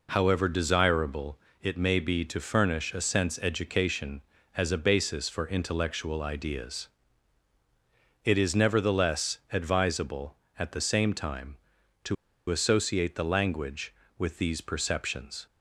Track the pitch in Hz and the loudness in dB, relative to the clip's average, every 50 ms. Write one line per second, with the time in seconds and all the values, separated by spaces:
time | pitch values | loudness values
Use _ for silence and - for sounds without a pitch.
0 | _ - - 101 95 92 95 85 95 90 80 90 85 76 90 87 92 90 85 80 | _ 0 2 4 4 4 4 4 2 0 0 0 2 4 4 6 6 6 6 4
1 | 78 71 69 76 69 73 71 _ _ _ _ _ - 98 92 92 92 92 92 92 | 2 -2 -4 -8 -8 -8 -10 _ _ _ _ _ -6 -4 -2 0 2 4 2 2
2 | 85 90 87 85 82 - - 82 - - - 110 104 92 82 80 - - - 95 | 2 0 0 0 -2 -4 -6 -8 -6 0 2 4 4 4 2 -2 -4 -6 -6 -6
3 | - - - 104 92 85 - - - 90 80 - 87 - - 98 92 90 - - | -4 0 0 2 0 0 -2 -2 -4 -4 -4 -4 -8 0 0 2 2 2 -2 -4
4 | 76 71 71 69 _ _ _ _ _ _ _ - 92 80 92 82 76 101 101 98 | -6 -8 -10 -12 _ _ _ _ _ _ _ -2 0 0 -2 2 4 4 4 4
5 | - - - 73 69 - - - 80 - 95 90 87 - 85 82 82 80 - - | 2 -2 -4 -6 -6 -6 -4 -6 -4 -2 -2 -4 -2 -2 -2 -2 -2 -2 -4 -6
6 | - 80 78 78 76 73 73 73 76 78 71 65 60 62 - - - - _ _ | -6 -6 -4 -4 -4 -4 -6 -6 -6 -6 -6 -6 -8 -10 -12 -12 -12 -14 _ _
7 | _ _ _ _ _ _ _ _ _ _ _ _ _ _ _ _ _ _ _ _ | _ _ _ _ _ _ _ _ _ _ _ _ _ _ _ _ _ _ _ _
8 | _ _ _ _ _ 113 104 98 98 90 85 104 107 110 107 110 95 104 98 95 | _ _ _ _ _ 4 4 4 4 4 4 4 4 6 4 4 2 4 2 4
9 | 92 85 76 - - - - - _ _ - 95 82 80 92 92 95 90 80 - | 2 2 2 0 -4 -6 -6 -8 _ _ -4 -4 0 2 2 2 2 2 0 -2
10 | 80 69 71 69 69 76 - _ _ _ _ - 87 82 - - - - - 107 | -6 -6 -6 -10 -10 -12 -14 _ _ _ _ -8 -8 -6 -6 -6 -4 0 2 2
11 | 107 107 95 - - 78 67 65 65 71 71 - _ _ _ _ _ _ _ _ | 2 0 -2 -4 -6 -6 -6 -8 -10 -14 -16 -18 _ _ _ _ _ _ _ _
12 | _ - 104 _ _ _ _ _ _ 90 85 - - - 110 107 - - - 92 | _ -8 -8 _ _ _ _ _ _ -4 -2 0 2 4 4 4 2 0 0 0
13 | 85 85 - - 82 82 90 98 98 95 82 78 73 69 71 73 - - _ _ | 0 -2 -2 -4 -2 0 0 2 2 0 -2 -2 -6 -8 -8 -10 -12 -12 _ _
14 | _ _ _ - 92 82 - - 90 82 80 78 - - 80 76 - - 85 76 | _ _ _ -4 -4 -4 -2 -2 -2 -2 -2 -6 -6 -6 -6 -4 -2 -2 -2 -2
15 | - - - 65 67 - - - - _ _ _ | -2 -6 -8 -8 -10 -12 -14 -16 -16 _ _ _